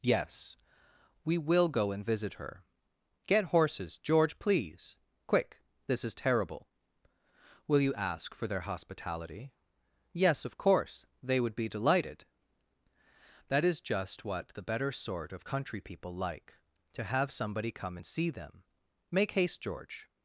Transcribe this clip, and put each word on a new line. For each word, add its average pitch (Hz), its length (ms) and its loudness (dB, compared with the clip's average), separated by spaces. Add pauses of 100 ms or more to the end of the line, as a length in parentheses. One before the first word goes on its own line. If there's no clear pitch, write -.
Yes, - 560 0 (640)
we 170 140 0
will 170 320 4
go 107 220 2
and 101 120 -4
visit 107 320 -2
her. - 280 -10 (640)
Get 202 180 4
horses, 151 540 2
George, 156 400 4
please! 135 580 -2 (300)
Quick. - 340 2 (240)
This 127 180 0
is 113 120 -4
terrible." 113 520 0 (1000)
"Will 147 120 6
you 135 140 2
ask 92 400 -4
for - 140 -6
their 95 140 -2
hospitality?" 90 920 -6 (580)
"Yes, 170 320 2
of - 140 -8
course. - 480 4 (160)
They 127 180 2
would 117 160 0
be 113 140 -2
delighted. 113 560 0 (1200)
That 143 140 2
is 170 160 2
just - 460 -4
what 92 240 -4
the - 140 -12
better 117 280 -2
sort 87 400 -6
of 92 140 -10
country 135 380 -4
people 87 340 -10
like, 90 400 -6 (380)
to 117 100 -8
have 131 300 -2
somebody 107 400 -4
come 90 260 -8
and 85 100 -10
see 170 240 -2
them. 82 340 -12 (460)
Make 196 220 2
haste, 180 300 0
George." - 480 -10 (160)